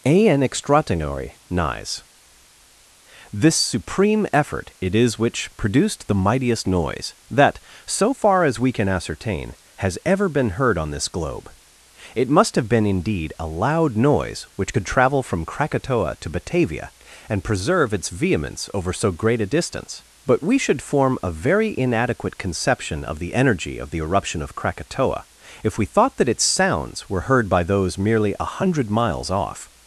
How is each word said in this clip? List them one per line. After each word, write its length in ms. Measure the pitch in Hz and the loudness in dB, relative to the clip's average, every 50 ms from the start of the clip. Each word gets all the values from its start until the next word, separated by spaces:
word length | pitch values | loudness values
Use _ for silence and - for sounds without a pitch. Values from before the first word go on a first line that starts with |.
| - | 4
AN 380 | 127 151 190 226 214 147 139 | 4 4 6 6 6 4 4
EXTRAORDINARY 960 | 135 117 - - - - 143 151 151 - 95 82 78 71 69 67 65 - - - _ _ | 2 0 -2 -6 0 2 2 2 4 2 -2 -2 -2 -4 -4 -6 -8 -10 -14 -20 _ _
NOISE 520 | 90 90 82 69 57 52 50 - - - - _ _ _ _ _ - _ _ _ _ _ _ _ _ _ _ _ _ _ _ - - - - - | -2 -2 0 -2 -4 -6 -8 -10 -10 -12 -12 _ _ _ _ _ -20 _ _ _ _ _ _ _ _ _ _ _ _ _ _ -20 -20 -20 -16 -10
"This 240 | - 104 107 160 160 | -2 4 4 4 4
supreme 720 | - - - - 110 - - - - 196 208 214 220 196 - - | 4 -2 0 -2 -4 -4 -4 0 2 4 4 4 2 0 2 2
effort 380 | 147 147 - - - - - - - | 0 0 0 -6 -8 -8 -12 -10 -6
it 140 | 95 92 90 | -4 0 4
is 240 | 110 123 120 110 - | 4 4 4 2 0
which 360 | 110 117 - - - - - | -2 -2 -2 -4 -10 -10 -8
produced 500 | - - 104 98 135 202 220 - - - | -4 -4 2 2 2 2 2 -2 -6 -2
the 80 | - 104 | 0 2
mightiest 500 | 98 92 98 120 135 127 120 113 - - | 2 4 2 2 2 0 0 0 0 0
noise 480 | - 92 87 78 64 50 50 - - - _ _ - | 0 0 2 0 0 -4 -6 -10 -12 -12 _ _ -4
that, 300 | 107 127 143 113 - - - - - - - | 4 4 4 4 4 -2 -18 -20 -20 -20 -10
so 260 | - - - 196 240 | -8 -2 0 0 0
far 320 | 269 - - 208 190 185 175 | 0 2 2 4 4 4 2
as 160 | 143 117 107 | 2 0 0
we 120 | 123 131 | -2 -2
can 180 | 117 - 104 95 | 0 0 0 0
ascertain, 680 | 95 90 - - 78 - - 113 98 73 64 57 - - - - _ | 0 -2 -2 -6 -10 -6 -4 -4 -4 -4 -6 -8 -12 -16 -20 -20 _
has 240 | - - 95 175 - - | -4 -4 -2 -2 -2 0
ever 240 | 165 190 196 208 | 0 2 2 0
been 240 | 185 143 147 127 110 | 0 2 0 0 0
heard 280 | 85 120 139 123 101 82 | 0 0 2 2 2 0
on 100 | 78 76 | -2 -4
this 180 | 73 71 - | -4 -6 -6
globe. 440 | - - 92 80 71 60 50 - - - - - - _ _ _ _ _ - - - - | -4 -4 -4 -4 -4 -6 -10 -14 -16 -20 -20 -20 -20 _ _ _ _ _ -20 -20 -6 -2
It 160 | 110 131 113 | -2 0 4
must 240 | 143 175 226 - - | 4 4 4 4 2
have 120 | 175 127 | -2 0
been 200 | 101 120 113 107 | 2 2 2 4
indeed 480 | 101 98 92 80 110 107 87 80 76 - | 2 2 0 0 -2 -2 -2 -4 -6 -6
a 80 | - 82 | -8 -8
loud 500 | 78 78 82 104 135 156 165 165 147 107 | -6 -4 -2 -2 0 2 2 0 0 2
noise 520 | 107 120 147 135 85 64 55 53 - - - _ | 2 4 4 4 4 0 -2 -8 -12 -14 -14 _
which 180 | - 95 - | -6 -6 -2
could 140 | - 113 90 | -2 -4 -4
travel 360 | - - 135 127 131 143 135 | 0 2 4 4 4 4 0
from 240 | 127 - - 85 82 | -2 0 -4 -4 -4
Krakatoa 720 | - - - 147 151 - 120 - - 131 113 92 69 - - | -6 -4 -4 -4 -2 -2 -4 -2 -2 0 0 0 -2 -4 -8
to 100 | - 82 | -10 -8
Batavia 600 | 73 87 - - - 175 165 95 76 57 - - - - - - - - - | -8 -8 -6 -2 0 0 0 0 -2 -8 -10 -12 -18 -20 -20 -20 -20 -20 -6
and 160 | - 113 98 - | -4 -4 -2 0
preserve 480 | - 107 92 95 139 185 185 147 110 | -2 -2 0 0 0 2 2 2 2
its 180 | 107 92 - - | 0 -4 -4 -6
vehemence 600 | 90 87 147 190 165 90 71 60 - - - - - | -4 -2 0 0 0 0 -2 -4 -8 -10 -12 -6 -6
over 180 | 101 82 92 90 | -4 -4 -4 -4
so 160 | - - 104 | 0 -2 -2
great 320 | 85 - 107 110 120 113 | 0 0 0 0 0 0
a 60 | 104 | 0
distance; 560 | 95 135 165 170 - - - - - - - - - - - - | 0 0 -2 -2 -2 -8 -12 -12 -12 -16 -18 -18 -20 -20 -10 0
but 160 | 143 123 - 139 | 2 2 2 2
we 160 | 185 262 269 | 0 0 2
should 240 | - - 185 127 - | 2 0 -2 -2 -2
form 340 | - - 139 135 131 127 - - | 0 2 2 4 2 2 0 -2
a 80 | 92 | -6
very 440 | 82 80 82 135 185 214 226 220 - | -6 -2 0 0 2 2 0 0 -2
inadequate 640 | - 131 127 120 110 120 120 113 - - 92 - | -2 0 0 2 0 0 -2 -2 -4 -4 -8 -6
conception 680 | - - 92 80 - - 139 127 - - - 87 73 71 | -4 -6 -6 -6 -2 0 0 0 0 -2 -6 -6 -6 -4
of 140 | 57 78 | -6 -6
the 160 | 76 87 87 - | -6 -6 -4 0
energy 460 | 117 135 135 107 80 - 71 65 58 | 2 4 4 2 0 -2 -8 -8 -10
of 100 | 62 69 | -10 -6
the 80 | 80 | -6
eruption 460 | 80 78 78 92 98 - - - 82 71 | -4 -2 0 0 0 0 -2 -6 -6 -8
of 100 | - - | -8 -8
Krakatoa 720 | - - 101 - - - - - - 131 104 - - - - _ - - - - - - | -6 -6 -6 -6 -6 -14 -10 -4 -2 -2 -2 -2 -4 -8 -16 _ -20 -20 -20 -20 -4 -4
if 120 | 110 - - | -4 -2 -2
we 60 | 104 | -4
thought 320 | - - 202 226 269 - | 0 4 2 2 2 2
that 120 | - 170 123 | 0 0 0
its 140 | 107 - - | 2 0 0
sounds 680 | - - - 185 190 135 80 65 57 - - - - | 0 2 2 2 2 0 -2 -4 -6 -10 -14 -8 -4
were 120 | 101 90 | -4 -4
heard 280 | - - 131 127 113 92 | 0 2 2 2 4 4
by 140 | 95 90 87 | 2 2 2
those 340 | 82 101 101 95 90 - | 2 2 2 2 0 -2
merely 380 | 95 98 107 113 110 107 101 95 - | -2 0 2 2 2 2 0 -2 -4
a 60 | - | -6
hundred 460 | - - - 196 190 175 151 123 101 | -6 -4 -2 0 0 0 0 -2 0
miles 400 | 104 113 120 110 78 62 64 - | 0 0 2 0 -2 -4 -4 -2
off. 400 | 90 101 87 50 50 - - - - - - | -2 -2 -2 -4 -6 -12 -16 -20 -20 -20 -20